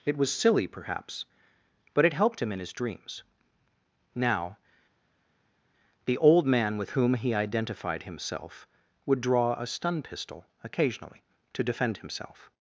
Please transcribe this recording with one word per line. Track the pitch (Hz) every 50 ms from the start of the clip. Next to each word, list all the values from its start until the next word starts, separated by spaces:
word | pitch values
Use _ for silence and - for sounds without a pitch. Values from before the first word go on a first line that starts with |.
| _
It | 147 147
was | 147 139 131 -
silly, | - - 226 214 135 95
perhaps, | 87 - 95 85 - 87 - - - - - - _ _ _ _ _ _ _ _ _ _ _ _ _ _
but | 147 151
it | 170 143
helped | 143 202 233 233 -
him | 123 107
in | 101 92
his | 90 - -
dreams. | - 120 117 95 - _ - - - - _ _ _ _ _ _ _ _ _ _ _ _ _ _ _ _ _ _
Now, | 123 123 123 110 90 85 90 101 _ _ _ _ _ _ _ _ _ _ _ _ _ _ _ _ _ _ _ _ _ _ _ _ _ _ _ _ _ _
the | 123 123
old | - 165 151 165 175 156
man | 135 131 120 113 107 107
with | 104 101 -
whom | - 139 123 123 127
he | 113 110 127 113
identified | 104 107 104 107 113 110 110 107 - - 92 82 82 -
himself | 95 87 76 - - - - 76 - - - - _ _ _ _ _ _ _ _
would | 143 135 127
draw | 120 127 127 123 120 120 120 -
a | 120
stun | 123 - - - 175 175 160
pistol, | - - - - - - - 85 - _ _ _ -
occasionally, | 120 - - 139 131 107 - - - - - _ _ _ _ _ _ -
to | - 123
defend | 120 117 - 131 117 104
himself. | - - 78 - - - - - - - - _ _ _